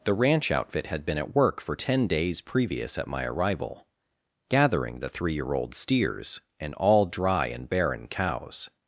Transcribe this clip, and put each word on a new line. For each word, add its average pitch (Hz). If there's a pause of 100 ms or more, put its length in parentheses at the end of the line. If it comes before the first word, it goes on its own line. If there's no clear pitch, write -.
The 104
ranch 139
outfit 76
had 76
been 80
at 76
work 131
for 76
ten 127
days 82
previous 71
at 73
my 65
arrival 78 (640)
gathering 85
the 65
three 85
year 69
old 62
steers 76 (180)
and 76
all 104
dry 90
and 60
barren 67
cows. - (180)